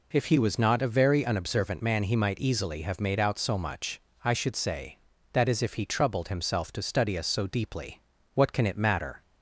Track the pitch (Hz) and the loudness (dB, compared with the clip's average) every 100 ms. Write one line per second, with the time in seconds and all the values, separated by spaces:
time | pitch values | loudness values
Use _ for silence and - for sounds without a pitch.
0 | _ 147 - 156 110 - 113 117 127 117 | _ -2 4 4 4 4 4 4 2 4
1 | 135 147 123 101 87 113 95 92 113 110 | 4 4 2 -2 0 -2 -2 -2 0 0
2 | 98 117 101 98 131 113 95 78 82 92 | 2 2 2 0 -2 0 -2 -4 -6 -2
3 | 101 101 104 104 - 101 82 69 - - | -2 2 0 0 -2 -2 -2 -6 -10 -10
4 | _ _ 120 120 135 - - 78 - - | _ _ -2 0 -2 -4 -4 -6 -10 -18
5 | _ _ _ 127 123 117 113 - - - | _ _ _ 0 2 2 -2 -4 -6 0
6 | 143 98 85 92 - 90 82 - - - | 0 0 -4 -6 -2 -4 -4 -8 -4 0
7 | 107 90 - - 98 123 110 82 117 - | 0 -2 -4 -4 -2 -4 -4 -8 -12 -16
8 | _ _ _ - 139 - 107 104 107 92 | _ _ _ 0 2 2 0 2 2 2
9 | 73 - _ _ | -2 -10 _ _